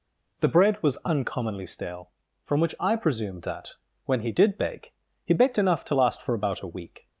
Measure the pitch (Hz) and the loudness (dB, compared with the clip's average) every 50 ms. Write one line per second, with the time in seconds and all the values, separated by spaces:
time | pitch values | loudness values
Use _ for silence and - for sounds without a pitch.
0 | _ _ _ _ _ _ _ _ - 135 120 170 190 214 196 - - 147 127 - | _ _ _ _ _ _ _ _ 0 4 4 6 4 4 2 2 0 0 0 0
1 | _ - 160 143 127 - - 131 117 113 101 98 95 - - - 98 87 90 90 | _ -2 -2 0 -2 -2 -4 -4 -4 -2 -4 -4 -6 -6 -6 -6 -6 -6 -6 -8
2 | 90 _ _ _ _ _ _ _ _ - 147 151 165 165 - - 175 196 226 220 | -12 _ _ _ _ _ _ _ _ -2 0 0 0 0 -2 -4 -2 -2 -2 0
3 | - 160 127 110 110 98 92 90 85 87 85 87 - - - _ _ _ _ _ | 0 0 0 0 -4 -4 -6 -6 -6 -6 -6 -6 -10 -14 -16 _ _ _ _ _
4 | _ - 131 120 107 117 101 - 196 214 185 - - 82 - - - - _ _ | _ -2 -2 -2 -2 -2 4 4 4 4 4 -2 -4 -4 -4 -8 -16 -20 _ _
5 | _ _ _ _ _ - 175 175 247 269 254 220 196 190 170 151 - - 151 135 | _ _ _ _ _ -2 2 4 4 2 2 0 2 2 0 0 -2 -2 2 2
6 | 127 120 - - - - 120 104 104 101 95 - - 87 85 92 85 - _ - | 2 2 0 -2 -4 -4 -2 -2 -2 -2 -4 -4 -8 -8 -8 -10 -10 -10 _ -20
7 | _ _ _ _ | _ _ _ _